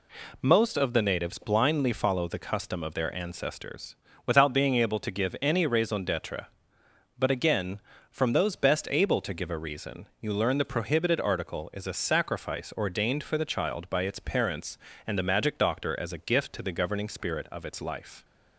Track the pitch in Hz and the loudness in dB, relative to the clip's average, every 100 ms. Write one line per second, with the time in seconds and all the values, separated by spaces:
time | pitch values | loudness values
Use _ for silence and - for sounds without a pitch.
0 | _ - - - 131 180 226 147 135 117 | _ -16 -16 -2 6 6 6 2 2 4
1 | 101 90 85 - - 107 131 156 131 110 | 4 2 0 -4 2 4 4 4 0 2
2 | 104 92 85 92 - 104 - 90 80 82 | 0 0 -2 -4 -4 -6 -4 -4 -4 -2
3 | 80 90 87 - 73 - - - - - | -4 -4 -8 -6 -8 -8 -12 -12 -14 -18
4 | _ - - 139 143 131 139 123 113 107 | _ -8 4 6 6 4 2 2 2 0
5 | - 98 92 - 143 175 156 117 113 104 | -2 -2 -2 0 0 0 2 0 0 -2
6 | 92 80 - - - _ _ _ _ _ | 0 -4 -4 -8 -10 _ _ _ _ _
7 | _ - 131 131 160 117 90 101 - - | _ -2 0 2 2 2 0 -6 -12 -20
8 | _ - 123 131 208 - 135 156 - 147 | _ 0 2 4 2 2 2 2 0 0
9 | 190 117 - 87 85 80 78 73 - - | 2 2 0 -4 -2 -4 -4 -8 -10 -12
10 | - _ 107 101 117 139 139 123 107 156 | -14 _ -2 2 2 2 0 -2 0 0
11 | 170 170 - 90 87 78 - 98 92 - | 2 0 2 0 -2 -6 -6 -6 -6 -4
12 | - 160 - 104 - 80 - - 104 90 | 0 0 2 -4 -2 -6 -6 -2 -2 0
13 | 110 143 - 151 - - 80 64 87 90 | 0 -2 -2 -4 -2 -2 -2 -4 -2 -2
14 | 95 - - 127 107 78 - - - - | -2 -4 -2 0 0 -2 -8 -14 -18 -12
15 | - 101 92 98 135 - 92 80 82 76 | -2 0 2 2 2 2 0 2 -4 -4
16 | 82 85 - 123 - - 95 87 90 104 | -6 -8 0 0 0 -6 -6 -2 0 0
17 | 104 - 87 78 - - 78 - 80 73 | -4 -4 -4 -4 -6 -10 -10 -8 -6 -8
18 | - - _ _ _ | -10 -20 _ _ _